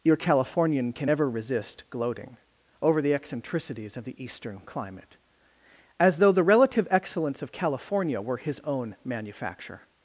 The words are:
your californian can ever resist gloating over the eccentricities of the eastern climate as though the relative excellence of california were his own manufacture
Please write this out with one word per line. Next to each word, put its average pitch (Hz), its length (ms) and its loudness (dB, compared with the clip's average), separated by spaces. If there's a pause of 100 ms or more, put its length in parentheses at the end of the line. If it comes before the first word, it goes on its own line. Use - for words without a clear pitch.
your 160 120 6
californian 143 760 0
can 143 180 -2
ever 147 200 2
resist 113 640 -6
gloating 120 460 -6 (440)
over 156 200 2
the 143 120 2
eccentricities 127 840 -6
of 117 80 -12
the 127 200 -14
eastern 113 420 -12
climate - 520 -12 (800)
as 175 200 6
though 202 140 8
the 185 120 4
relative 226 460 6
excellence 175 520 0
of 135 100 -8
california 160 680 -2
were 120 180 -4
his 143 280 -6
own 123 380 -4
manufacture 104 760 -10 (220)